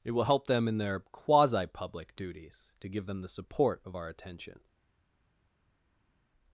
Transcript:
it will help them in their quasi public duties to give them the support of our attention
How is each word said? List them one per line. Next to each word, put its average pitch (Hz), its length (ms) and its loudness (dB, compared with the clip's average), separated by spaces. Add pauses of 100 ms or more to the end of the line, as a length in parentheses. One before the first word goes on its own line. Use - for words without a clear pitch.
it 120 80 -4
will 117 120 2
help 139 260 2
them 120 180 4
in 110 120 0
their 101 220 -2
quasi 135 640 4
public 85 500 -12
duties 85 640 -12
to 104 80 -10
give 95 180 -6
them 95 160 -6
the 92 60 -10
support 101 540 -2
of 92 140 -12
our 85 140 -8
attention - 520 -16 (1900)